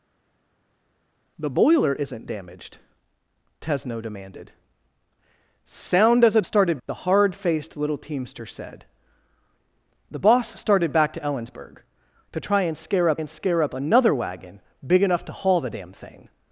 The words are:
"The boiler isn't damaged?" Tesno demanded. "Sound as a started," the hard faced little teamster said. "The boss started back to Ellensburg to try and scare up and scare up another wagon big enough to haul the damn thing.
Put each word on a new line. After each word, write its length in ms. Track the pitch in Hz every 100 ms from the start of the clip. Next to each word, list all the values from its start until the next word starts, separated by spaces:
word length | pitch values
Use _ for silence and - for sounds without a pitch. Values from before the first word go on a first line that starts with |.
| _ _ _ _ _ _ _ _ _ _ _ _ _ -
"The 140 | 147
boiler 420 | 131 254 330 156
isn't 340 | 139 139 113 -
damaged?" 500 | 107 90 90 - - _ _ _ _ _ _ _ _
Tesno 400 | - 139 131 113
demanded. 520 | 107 104 95 87 - _ _ _ _ _ _ _ _ _ _ _
"Sound 580 | - - - 180 220 240
as 120 | 233
a 80 | 214 190
started," 320 | 214 180 147 -
the 200 | 123 180
hard 280 | 196 202
faced 440 | 175 180 160 147 147
little 200 | 147 143
teamster 480 | - 143 123 - 110
said. 380 | - 90 - - _ _ _ _ _ _ _ _ _ _ _ _
"The 80 | 147
boss 400 | 190 247 - -
started 320 | - 196 165
back 220 | 156 151
to 80 | -
Ellensburg 560 | 147 135 113 71 69 71 _ _ _ _ _
to 60 | 160
try 220 | - 202
and 140 | 175 151
scare 300 | - 190 170
up 140 |
and 140 | 151 151
scare 300 | - 190 170
up 140 | 151
another 400 | 131 147 180 175
wagon 480 | 135 95 92 90 101 _ _
big 180 | 131 180
enough 220 | 190 175 170
to 60 |
haul 280 | - 190 180
the 100 | 127
damn 220 | 101 90
thing. 360 | 95 - 85 - _ _